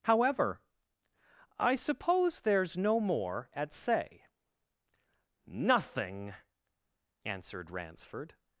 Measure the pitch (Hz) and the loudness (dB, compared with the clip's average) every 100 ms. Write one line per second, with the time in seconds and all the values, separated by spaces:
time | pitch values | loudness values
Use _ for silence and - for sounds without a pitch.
0 | - 226 254 254 117 90 _ _ _ _ | 4 4 4 2 -2 -2 _ _ _ _
1 | _ _ _ - - - 233 269 - 277 | _ _ _ -20 -20 0 0 2 -2 -2
2 | - 359 359 - 220 196 180 175 202 226 | 2 4 2 0 2 2 2 0 0 2
3 | 208 135 92 98 127 139 147 - - 214 | 2 0 0 -4 -6 -6 -6 -6 0 0
4 | 82 - _ _ _ _ _ _ _ _ | 0 -14 _ _ _ _ _ _ _ _
5 | _ _ _ _ - 92 190 247 - - | _ _ _ _ -12 -4 2 2 0 -6
6 | 95 98 101 98 _ _ _ _ _ _ | -6 -8 -10 -12 _ _ _ _ _ _
7 | _ _ 110 98 - 95 82 90 82 85 | _ _ -8 -8 -8 -10 -8 -8 -8 -12
8 | - 113 160 - _ _ | -14 -12 -12 -18 _ _